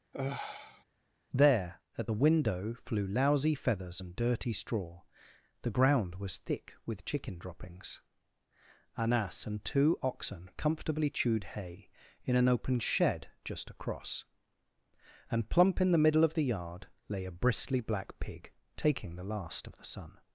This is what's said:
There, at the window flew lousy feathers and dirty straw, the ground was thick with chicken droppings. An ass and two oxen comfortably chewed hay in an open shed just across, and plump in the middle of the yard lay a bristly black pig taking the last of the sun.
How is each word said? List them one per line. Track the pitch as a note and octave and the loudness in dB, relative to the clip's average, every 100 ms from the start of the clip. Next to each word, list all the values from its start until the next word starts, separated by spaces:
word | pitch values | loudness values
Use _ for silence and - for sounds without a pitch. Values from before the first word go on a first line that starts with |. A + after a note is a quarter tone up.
| _ - C3+ C3+ - - - - _ _ _ _ _ | _ -6 -4 -4 -8 -12 -16 -20 _ _ _ _ _
There, | B2 C#3+ A2+ F2 - _ - | 4 6 6 0 -10 _ -6
at | A2+ | -2
the | |
window | G#2+ D3 D#3+ A#2 F2+ G#2 | 2 4 4 2 0 -4
flew | A#2 - G#2+ G2 | -8 -4 -2 0
lousy | G#2+ C#3 D3 D3+ | 0 2 2 2
feathers | D3+ - G2 F#2 - | 0 0 -2 -4 -8
and | F2+ | -8
dirty | F2+ A#2+ A#2+ A#2+ | -2 0 0 0
straw, | A2 - A2 E2+ F2 - _ - - _ _ | -2 0 -2 -4 -12 -20 _ -20 -20 _ _
the | - | -2
ground | A2 C3 C#3 F2+ F2 | 2 4 4 0 -4
was | G2 - | -4 -6
thick | - D3 - - - | -4 -6 -6 -12 -8
with | G#2+ | -6
chicken | - D3 - F2 | -4 -4 -4 -8
droppings. | F#2 - F#2 F2 - - _ _ _ _ _ _ - - _ - | -10 -8 -10 -8 -10 -10 _ _ _ _ _ _ -20 -20 _ -2
An | A2+ | 2
ass | A#2+ G2 - | 2 0 -4
and | - G#2 | -4 -4
two | - C#3 D3 - | -2 2 2 2
oxen | C3+ - - E2+ F2+ - | -2 -2 -6 -6 -10 -2
comfortably | D3+ D#3+ - D3 D3 | 0 0 -2 -2 -2
chewed | - A#2+ A2+ | 0 2 0
hay | - A2 F2+ F2+ - _ - _ | -2 -8 -8 -12 -18 _ -20 _
in | - B2 | 0 4
an | B2 | 4
open | B2 - B2 | 2 2 0
shed | - - E3 E2+ - _ | 0 2 2 0 -10 _
just | - G2 - | -8 -6 -6
across, | - - C#2+ - - - _ _ _ _ _ _ _ - - - | -6 -6 -6 -6 -8 -10 _ _ _ _ _ _ _ -20 -20 -4
and | A#2 A2+ | -2 2
plump | - F#3+ F#3 | 6 6 4
in | F#3 | 4
the | E3 | 6
middle | D#3 D3+ | 6 6
of | D#3+ | 4
the | D#3+ | 2
yard | C#3 G2 E2+ F2 - _ _ | 0 -2 -4 -10 -14 _ _
lay | G2 | -4
a | F#2 | -4
bristly | F2 B2 - - C3 | 2 2 2 0 -2
black | A2+ G2+ - - | 0 -4 -4 -4
pig | - E2 - _ _ - | -4 -4 -14 _ _ -2
taking | D#3 C#3 F#2 E2+ | 0 0 -6 -8
the | |
last | F#2+ G#2+ E2 - - | -6 -6 -4 -8 -10
of | - | -6
the | |
sun. | - - D#2+ - _ | -4 -4 -6 -16 _